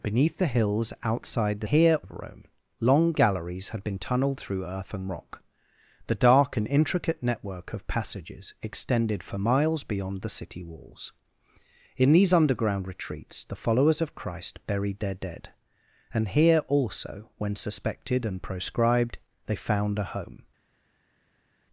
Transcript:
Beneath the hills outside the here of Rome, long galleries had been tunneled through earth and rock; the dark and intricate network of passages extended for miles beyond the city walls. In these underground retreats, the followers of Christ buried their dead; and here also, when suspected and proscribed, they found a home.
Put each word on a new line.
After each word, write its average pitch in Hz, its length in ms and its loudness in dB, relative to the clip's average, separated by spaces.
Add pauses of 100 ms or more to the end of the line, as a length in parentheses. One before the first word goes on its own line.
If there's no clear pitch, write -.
Beneath 120 360 0
the 185 80 2
hills 113 460 0 (100)
outside 113 560 0
the 110 80 -4
here 156 380 4
of 95 100 -18
Rome, - 340 -14 (360)
long 151 320 4
galleries 92 580 0
had 104 120 -6
been 98 140 -4
tunneled 135 420 -2
through 92 280 -6
earth 95 260 -8
and 95 160 -6
rock; - 340 -10 (640)
the 113 80 -2
dark 131 400 4
and 107 140 -2
intricate 160 540 0
network 98 500 -6
of - 140 -8
passages - 760 -2
extended 110 600 0
for - 160 -8
miles 139 480 0
beyond 98 380 -6
the 110 120 0
city - 300 -4
walls. 80 480 -12 (840)
In 131 160 4
these 180 200 6
underground 110 560 2
retreats, - 560 -4
the - 180 -8
followers 135 380 4
of - 160 -4
Christ - 500 -4
buried 101 320 -2
their 98 160 -4
dead; 87 360 -10 (640)
and 110 140 0
here 156 400 4
also, 123 720 -2
when 104 160 -2
suspected - 720 0
and 95 160 -4
proscribed, 120 760 0 (280)
they 110 80 -2
found 104 460 -2
a 101 40 -2
home. - 420 -10 (1300)